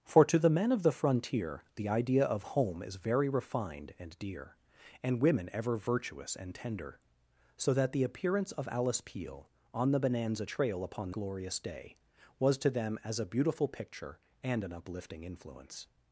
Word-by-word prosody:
For 155 -2 +10
to 165 - +5
the 165 +1 +7
men 185 +10 +4
of 245 -8 +2
the 160 - +7
frontier 130 -3 0
the 105 -1 -4
idea 130 +5 +4
of 105 +4 -3
home 95 -11 +1
is 95 0 -8
very 120 +9 +2
refined 105 - -3
and 85 0 -13
dear, 100 -3 -9 0.5
and 125 -1 0
women 140 - +4
ever 115 +2 -1
virtuous 120 +3 -3
and 90 -1 -11
tender, 110 -6 -8 0.6
so 140 - +2
that 130 -1 +2
the 135 -2 +2
appearance 190 +9 0
of 140 -4 -6
Alice 120 0 +1
Peel, - - -11 0.2
on 125 +4 +2
the 140 - +4
Bonanza 115 -5 0
trail 95 -2 -1
upon 95 +1 -6
glorious 95 -2 -4
day, - - -11 0.4
was 135 +1 +5
to 140 +1 +3
them 110 -4 -2
as 110 +1 -3
a 115 - -2
beautiful 145 +3 +1
picture - - -11 0.2
and 120 -5 -1
an 90 - -8
uplifting 85 -1 -11
influence. 90 -1 -13
120 Hz, 175 wpm, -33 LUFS, 95-135 Hz, 0.6 s, For